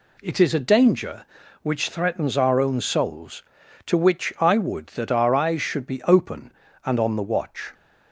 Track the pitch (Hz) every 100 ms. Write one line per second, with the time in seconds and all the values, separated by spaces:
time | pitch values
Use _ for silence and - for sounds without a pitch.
0 | _ _ 185 - 160 156 127 214 254 123
1 | 95 82 - - - _ 147 151 - -
2 | 180 170 143 123 131 127 135 127 - 160
3 | 107 78 82 - _ _ _ - - 170
4 | 180 175 - - 165 214 160 87 - -
5 | 113 120 120 131 160 165 - 147 127 131
6 | - 185 - - - _ _ _ - 120
7 | 113 107 101 107 - - - - _ _
8 | _